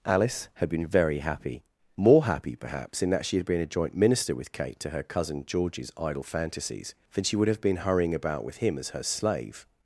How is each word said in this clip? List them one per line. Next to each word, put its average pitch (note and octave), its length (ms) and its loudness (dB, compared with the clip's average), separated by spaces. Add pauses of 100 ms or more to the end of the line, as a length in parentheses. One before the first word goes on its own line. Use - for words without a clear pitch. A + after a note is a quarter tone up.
Alice G#2 500 2
had E2+ 120 0
been E2 200 -2
very D#2 320 4
happy, C#2+ 440 -6 (320)
more B2 300 8
happy C#2+ 300 -2
perhaps - 480 -6
in F2+ 80 2
that - 140 0
she - 120 -2
had F2+ 80 0
been F2 160 0
a D#2+ 60 -2
joint E2+ 280 -2
minister A2 380 4
with B1+ 180 -8
Kate - 280 -6
to - 100 -8
her D2 140 -4
cousin D#2 420 -4
George's F2 500 -2
idle D2 280 -4
fantasies, - 720 -6 (180)
than G2 100 -2
she - 120 -2
would G#2 120 4
have G#2+ 140 0
been G2 160 2
hurrying F2 380 2
about D2+ 280 -4
with - 140 -10
him F2+ 220 -2
as C2 100 -8
her B1+ 140 -8
slave. C2+ 640 -4 (180)